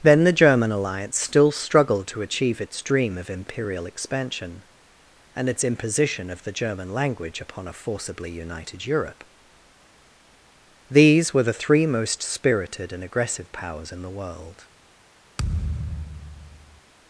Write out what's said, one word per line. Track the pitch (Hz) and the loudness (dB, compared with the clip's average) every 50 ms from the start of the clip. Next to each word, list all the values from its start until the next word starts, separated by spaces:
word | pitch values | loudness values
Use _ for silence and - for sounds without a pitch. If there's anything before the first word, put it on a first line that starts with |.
| - | 10
Then | 156 147 151 165 | 8 8 8 8
the | 180 175 | 4 6
German | - 165 147 131 120 113 110 | 8 8 8 8 6 2 2
alliance | 107 101 98 95 95 98 101 104 - | 0 0 -2 -2 -4 -6 -6 -4 -4
still | - - - - 147 147 151 | -4 -4 2 6 6 6 6
struggled | 143 - - - - 156 147 - 110 98 95 | 4 -2 -6 4 4 4 6 6 0 -2 -2
to | - - 110 104 | -6 -6 -6 -6
achieve | - - - 135 123 113 - | -6 -2 -2 0 0 0 -2
its | 101 - - - | -6 -8 -8 -12
dream | - - 139 135 127 107 92 90 | -2 0 0 2 2 0 -4 -6
of | 90 - | -8 -8
imperial | 95 92 92 - - 127 113 101 92 87 85 | -10 -10 -10 -10 -8 -6 -6 -6 -6 -6 -8
expansion, | 90 - - - - 139 135 131 123 - - 95 87 87 92 - _ _ _ _ _ _ _ _ _ _ _ _ _ _ | -10 -10 -12 -8 -6 -4 -4 -4 -6 -8 -10 -10 -12 -14 -16 -20 _ _ _ _ _ _ _ _ _ _ _ _ _ _
and | 127 131 127 | -4 -2 -2
its | 120 - 143 | -2 0 -2
imposition | 123 120 - - 110 107 147 151 143 - - 92 90 | -2 -2 -2 -4 -4 0 0 0 0 -2 -6 -8 -10
of | 90 92 - | -10 -10 -10
the | 107 | -10
German | 95 - 120 110 101 92 92 92 | -6 -4 -4 -4 -4 -6 -8 -8
language | 98 127 143 143 117 - 85 80 - - | -4 -2 -2 -2 -4 -4 -8 -10 -10 -12
upon | - - - - 90 | -14 -12 -14 -12 -12
a | 87 | -12
forcibly | 80 - - 120 107 95 - - 92 - 87 85 | -14 -10 -8 -8 -8 -6 -8 -12 -10 -10 -10 -10
united | 85 85 82 82 85 82 82 - - 92 92 | -10 -10 -10 -10 -10 -12 -12 -14 -14 -12 -6
Europe. | 120 151 151 95 - - _ - _ _ _ _ _ _ _ _ _ _ _ _ _ _ _ _ _ _ _ _ _ _ _ _ _ _ _ _ _ _ _ _ _ | -4 -2 -2 -2 -4 -10 _ -20 _ _ _ _ _ _ _ _ _ _ _ _ _ _ _ _ _ _ _ _ _ _ _ _ _ _ _ _ _ _ _ _ _
These | 127 143 151 151 151 165 165 - | 8 8 10 10 8 6 4 2
were | - 135 | 2 2
the | 120 117 | 2 2
three | 113 - - - 151 151 160 | 0 -2 2 4 4 4 4
most | 160 127 113 110 - - - | 2 0 0 0 -2 -4 -6
spirited | - - - - - 139 117 104 90 - - - 92 87 | -6 -8 -8 0 2 2 2 2 -2 -6 -8 -10 -10 -10
and | 92 90 | -10 -10
aggressive | 92 90 - 123 120 110 - - 87 - | -12 -6 -4 -4 -2 -2 -4 -10 -10 -14
powers | - - 92 87 82 78 82 - | -12 -12 -10 -10 -10 -10 -12 -12
in | 90 90 | -12 -12
the | 90 90 | -12 -12
world. | 95 101 98 90 82 82 82 85 95 - - _ _ _ _ _ _ _ _ _ _ _ _ _ _ - - - - - - 73 - - - - - - - - - - - - - - - - - - - - - _ _ _ _ _ _ | -10 -10 -10 -10 -12 -14 -16 -16 -18 -20 -20 _ _ _ _ _ _ _ _ _ _ _ _ _ _ -6 -4 -2 -2 -2 -2 -4 -4 -6 -6 -8 -8 -10 -10 -12 -14 -16 -16 -18 -18 -20 -20 -20 -20 -20 -20 -20 -20 _ _ _ _ _ _